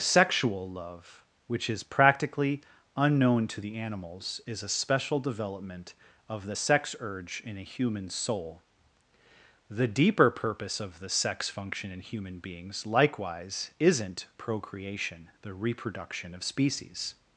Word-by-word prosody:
Sexual 125 - +5
love, 90 -1 -13 0.2
which 120 0 -2
is 110 -3 -3
practically 140 +1 +5 0.4
unknown 130 -5 +5
to 110 - -8
the 105 +2 -8
animals, 95 -5 -6
is 110 -4 -6
a 100 - -9
special 135 +7 +2
development 100 -8 -7 0.3
of 110 -3 -8
the 105 -1 -6
sex 145 +7 +3
urge 95 -3 -7
in 110 -5 -10
a 95 - -10
human 105 -5 -3
soul. 80 -1 -4 1.1
The 125 +4 +1
deeper 140 - +7
purpose 105 -3 -4
of 90 -5 -9
the 95 - -11
sex - - +1
function 100 0 -7
in 95 0 -11
human 95 -3 -9
beings, 90 +3 -9
likewise, 100 - +1
isn't 110 - +3
procreation, 100 -5 -6
the 105 - -11
reproduction 100 -4 -5
of 90 0 -9
species. 140 0 -1
105 Hz, 130 wpm, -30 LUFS, 95-125 Hz, 1.1 s, deeper